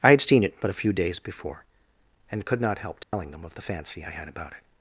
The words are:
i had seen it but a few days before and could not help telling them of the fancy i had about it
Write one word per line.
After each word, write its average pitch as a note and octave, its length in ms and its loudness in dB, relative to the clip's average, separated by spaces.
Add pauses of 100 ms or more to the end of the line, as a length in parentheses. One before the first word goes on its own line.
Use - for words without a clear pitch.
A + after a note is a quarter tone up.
i - 80 10
had C#3+ 100 8
seen B2+ 220 6
it F#2+ 160 -2
but G2+ 120 -2
a - 20 -6
few G#2+ 200 0
days F2+ 260 -2
before - 460 -12 (680)
and G#2 140 -6
could A#2+ 160 0
not G#2+ 180 0
help F2+ 200 -10
telling E2+ 320 -6
them D#2 140 -14
of E2 100 -16
the - 60 -14
fancy D#2+ 460 -10
i F2+ 60 -12
had D#2 200 -12
about D2+ 240 -12
it - 140 -20 (140)